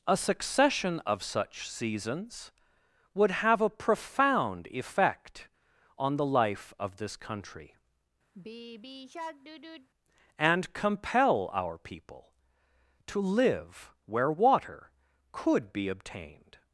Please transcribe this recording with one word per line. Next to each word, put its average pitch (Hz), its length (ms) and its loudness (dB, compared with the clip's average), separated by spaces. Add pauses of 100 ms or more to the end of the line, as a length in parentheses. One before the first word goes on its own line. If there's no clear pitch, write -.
A 185 100 4
succession 196 840 2
of 104 220 -2
such - 460 -4
seasons 117 840 -6 (600)
would 202 180 4
have 208 300 2
a 220 80 4
profound 196 1000 0
effect - 800 -2 (480)
on 135 180 0
the 147 80 0
life 120 560 0
of 95 160 -6
this 104 220 -8
country, - 580 -12 (2500)
and 165 360 0
compel 208 800 2
our 87 240 -4
people - 560 -18 (720)
to - 140 -4
live 185 760 0 (120)
where 123 260 2
water 185 600 2 (400)
could 127 400 0
be 98 160 -2
obtained. 95 720 -10 (140)